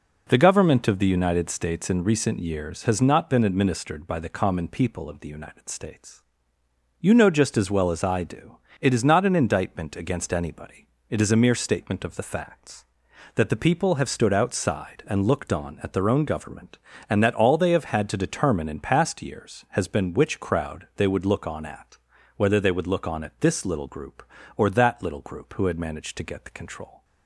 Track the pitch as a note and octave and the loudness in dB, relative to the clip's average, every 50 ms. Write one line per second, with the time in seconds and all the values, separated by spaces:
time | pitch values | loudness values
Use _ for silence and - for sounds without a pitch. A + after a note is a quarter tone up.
0 | _ _ _ _ _ - C3+ B2+ D#3+ F#3 G3 G#3 F#3+ E3+ C#3 B2 - - G2+ F#2 | _ _ _ _ _ 0 4 6 6 6 6 6 6 6 4 4 2 0 0 2
1 | G2+ F#2+ F#2 F2+ F2+ F2 F2 F2 E2+ - - - - E2+ E2+ E2 - - F#2+ F2+ | 2 2 2 2 2 2 0 0 -2 -2 -6 -6 -4 -4 -4 -6 -4 -2 -2 0
2 | F2 G#2 A2+ A2 - A2+ - - F2+ E2 D#2 D2+ D2+ D#2 D#2+ - - - A2 F#2+ | 0 0 0 0 -2 -4 -4 -4 -6 -6 -6 -6 -8 -10 -12 -4 -2 -2 2 2
3 | C3 C3+ C#3+ E3 E3+ _ C3 B2 A2+ G2+ F2+ F#2+ G2+ F#2+ E2 - - - D#2 D2+ | 2 4 4 2 2 _ 2 2 2 2 2 2 2 2 0 -2 -8 -12 -12 -12
4 | E2+ - E2+ E2 D#2+ D#2+ - - A2 G2 F2+ F2+ E2+ E2 - - C3 A#2 - - | -8 -8 -8 -6 -6 -10 -4 -2 0 0 0 -2 -4 -6 0 0 0 0 0 -8
5 | D#2 D2+ D2 D2 - D2 D2 D#2 D#2+ - - _ _ - - - - D#2 - _ | -12 -12 -12 -14 -14 -14 -12 -12 -14 -16 -18 _ _ -14 -12 -12 -12 -14 -16 _
6 | _ - - _ _ _ _ _ _ _ _ _ _ _ _ _ _ _ _ _ | _ -20 -20 _ _ _ _ _ _ _ _ _ _ _ _ _ _ _ _ _
7 | - F3+ A3+ A#3+ A3 G3 D#3+ D3 C#3 - - A#2 G2 F2+ G2+ G2 F#2 F2+ E2+ E2 | 4 6 8 8 8 6 6 4 2 2 2 0 0 2 2 2 2 2 0 -2
8 | - F#2 F#2 F2+ F2 D#2 - - - - - _ _ _ - _ - C3+ B2 A#2 | -2 -2 -2 -2 -4 -6 -10 -18 -18 -20 -20 _ _ _ -16 _ 0 0 2 2
9 | A#2 C#3+ D#3+ F3+ G3 G3 F#3 F3 C3 G#2 G#2+ F#2+ F#2+ - _ - D#2+ D2 - F2+ | 4 4 4 4 4 2 2 2 2 2 2 0 0 -2 _ -10 -10 -10 -10 -12
10 | E2+ - F2+ F2+ - - F#2 F2 F2 D#2 - - - - - - _ _ _ _ | -6 -6 -6 -6 -4 -4 -2 -2 -2 -4 -8 -12 -18 -20 -20 -20 _ _ _ _
11 | _ _ - G#2 G#2+ F#2+ A2+ A2+ A#2+ B2 A#2+ - - - G#2+ - - - G2 F#2 | _ _ -2 -2 2 4 4 4 4 4 2 0 -2 -4 -4 -4 -2 -8 -8 -8
12 | - F2 - - - - - - D2 - - _ _ - - - _ _ _ _ | -8 -10 -10 -10 -10 -8 -8 -10 -10 -12 -18 _ _ -20 -20 -20 _ _ _ _
13 | _ _ _ - - - _ - - - B2+ A2+ - D#3+ F3 E3+ G3+ F#3+ F3 C3 | _ _ _ -20 -20 -8 _ -2 0 0 0 0 2 0 2 2 0 0 0 0
14 | C#3 - - - B2 G2+ G2 G2 A2 - - - - - D2+ - D2 - - - | -2 -4 0 0 2 2 4 2 0 0 -4 -4 -4 -4 -4 -4 -12 -18 -20 -20
15 | - - G#2 G2 G2 G#2+ C#3+ - - - G2+ D#2+ C#2+ C#2 - - - - - G2 | -8 -2 -2 0 2 2 0 0 -2 -4 -4 -4 -4 -8 -12 -12 -12 -6 -4 0
16 | F#2 G#2 B2 D3 D#3 C3+ F#2 D2+ - - - - - - - _ _ - - - | 0 2 2 2 0 -2 -4 -6 -6 -12 -16 -16 -18 -20 -20 _ _ -20 -20 -20
17 | - _ A2 G#2 A2 A#2+ - - A2 B2 D3 D#3+ F3+ F3 E3+ E3 - - - G#2+ | -4 _ 2 4 4 2 4 4 4 6 6 4 2 2 2 0 0 0 -2 -2
18 | G#2 G#2 - G2 F#2+ - - - - C#3+ A2 E2+ D#2 D#2 D2+ D2 - - B2+ D3 | -2 -2 -4 -4 -4 -6 -2 0 2 2 2 0 -2 -4 -8 -8 -2 0 2 2
19 | E3 - - - - C2+ - - - - - - - _ - - F2+ - - G#2+ | 2 0 -4 -10 -12 -12 -12 -14 -18 -20 -20 -20 -20 _ -2 -2 -2 0 -2 -2
20 | F#2+ F2 E2+ A2+ D#3 - - - - - G#2+ E2+ C#2+ C#2+ D#2 D#2+ - _ _ - | -2 0 2 0 0 0 0 -10 -4 -2 -2 -2 -2 -4 -12 -16 -18 _ _ 0
21 | G2+ G2 F#2+ F#2+ F2 G2 G#2 - - E2+ D#2+ D#2 D#2 D#2 D2+ - - _ - _ | 0 2 2 0 0 0 -2 0 -2 -8 -8 -8 -10 -12 -14 -16 -20 _ -20 _
22 | _ _ _ _ _ _ _ - G#2 G2+ G#2 G#2 F#2+ G2 F2+ F2+ E2+ F2+ F#2+ F2+ | _ _ _ _ _ _ _ 0 2 2 2 4 2 2 0 0 -2 -2 -4 -4
23 | - F2 E2 D#2+ D#2 D2+ _ _ - E3 - - - F#2+ E2+ D2 C#2 B1+ - D2+ | -4 -6 -6 -6 -8 -12 _ _ 0 0 0 0 -4 -4 -6 -6 -6 -10 -12 -14
24 | C#2 C2+ _ - - _ - - - - - - A2 G2 F#2 A#2+ B2 A#2+ - - | -14 -14 _ -20 -20 _ -20 -20 -20 -14 -2 0 0 2 4 4 2 2 2 -2
25 | G2 E2+ D2 C#2+ - - - D2+ - _ - - G2 F#2 E2 E2 E2 D#2+ D#2 D#2 | -8 -8 -8 -8 -12 -12 -14 -14 -14 _ -6 -4 -2 -2 -2 -4 -6 -8 -8 -10
26 | - - - - E2+ - D2+ - _ - _ - - - - - - - - _ | -12 -12 -12 -12 -10 -10 -12 -14 _ -18 _ -16 -16 -16 -14 -16 -16 -18 -20 _
27 | _ _ _ _ _ | _ _ _ _ _